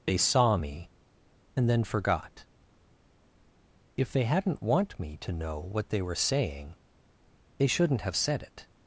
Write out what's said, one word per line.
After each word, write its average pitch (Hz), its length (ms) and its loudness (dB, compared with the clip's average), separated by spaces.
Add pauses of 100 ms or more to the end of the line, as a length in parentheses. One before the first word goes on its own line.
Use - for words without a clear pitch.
They 95 120 2
saw 117 400 4
me, 78 340 -6 (640)
and 123 140 2
then 117 140 4
forgot. - 640 -2 (1500)
If 131 140 -2
they 131 120 2
hadn't 156 380 0
want 156 360 0
me 76 200 -8
to - 140 -6
know 80 280 -4
what 98 300 -4
they 101 120 0
were 90 140 -4
saying, 80 600 -2 (840)
they 139 100 4
shouldn't 143 340 2
have 92 140 -2
said - 280 -2
it. - 260 -18 (180)